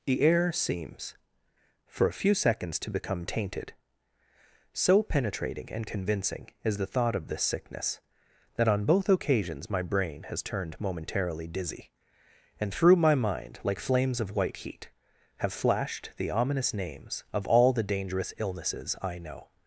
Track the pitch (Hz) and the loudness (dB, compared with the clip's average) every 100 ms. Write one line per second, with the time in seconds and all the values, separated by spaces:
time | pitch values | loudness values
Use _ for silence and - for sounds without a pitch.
0 | - 131 151 170 175 - - 87 78 - | 0 4 4 4 2 -2 -2 -4 -6 -10
1 | - - _ _ _ _ _ _ _ - | -14 -14 _ _ _ _ _ _ _ 2
2 | 92 - 196 202 - 107 87 - - 95 | 2 4 2 4 2 0 -4 -6 -4 -4
3 | - 90 85 117 98 - - - _ _ | -4 -4 -2 -4 -4 -6 -10 -16 _ _
4 | _ _ _ _ _ _ _ - - 196 | _ _ _ _ _ _ _ -2 4 4
5 | 214 147 117 - 65 76 - 113 113 104 | 4 2 2 -2 -4 -4 -6 -6 -4 -2
6 | 92 104 - - - _ 113 101 95 127 | 0 0 -2 -6 -12 _ -4 -2 -2 0
7 | 120 104 78 76 - 80 - - - - | 0 0 -4 -4 -2 -4 -6 -6 -6 -8
8 | _ _ _ _ _ - 113 104 104 190 | _ _ _ _ _ 0 2 2 4 2
9 | 190 190 - 120 87 73 - 95 90 98 | 4 2 4 2 0 -6 -4 -4 0 0
10 | 90 73 98 87 - 104 85 - 101 87 | 0 -6 -8 -8 -4 -4 -6 -4 -4 -4
11 | 78 98 90 80 82 95 85 - - _ | -4 -2 -2 -4 -6 -4 -6 -8 -16 _
12 | _ _ _ _ _ _ 104 - 170 180 | _ _ _ _ _ _ -6 4 8 8
13 | 160 143 110 71 58 - 104 101 - 127 | 6 4 2 -2 -8 -4 -2 -2 0 2
14 | 131 120 101 104 92 - - - - _ | 2 0 0 0 0 -2 -10 -10 -16 _
15 | _ _ _ _ 98 - 123 104 139 - | _ _ _ _ -4 2 2 2 -2 -8
16 | - - 92 95 127 143 - 101 87 69 | -14 -6 -2 0 0 0 -2 -4 -6 -8
17 | 110 - - 104 98 117 123 123 101 98 | -10 -12 -4 -4 4 6 6 4 0 -2
18 | 95 92 90 - 104 90 - 69 67 - | 0 -2 -4 -4 -4 -4 -6 -6 -8 -6
19 | 92 87 85 69 - _ | -6 -6 -10 -12 -14 _